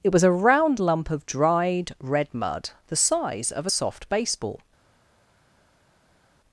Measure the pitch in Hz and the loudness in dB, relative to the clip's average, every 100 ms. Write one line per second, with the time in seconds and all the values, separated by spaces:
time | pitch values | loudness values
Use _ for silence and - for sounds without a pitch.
0 | 196 180 185 180 220 277 320 240 180 160 | 4 6 6 4 4 4 4 2 0 0
1 | 156 151 - 131 156 170 180 180 175 - | -2 -6 -6 0 2 2 0 -2 -6 -10
2 | 131 147 147 117 95 76 - - _ 160 | -2 -2 -2 -4 -4 -4 -10 -18 _ -2
3 | - 330 233 104 117 - 180 - 113 - | 0 0 -2 -6 -6 -6 -4 -2 -4 -6
4 | - 208 240 - 107 - _ _ _ _ | -4 -4 -2 -6 -8 -10 _ _ _ _
5 | _ _ _ _ _ _ _ _ _ _ | _ _ _ _ _ _ _ _ _ _
6 | _ _ _ _ _ | _ _ _ _ _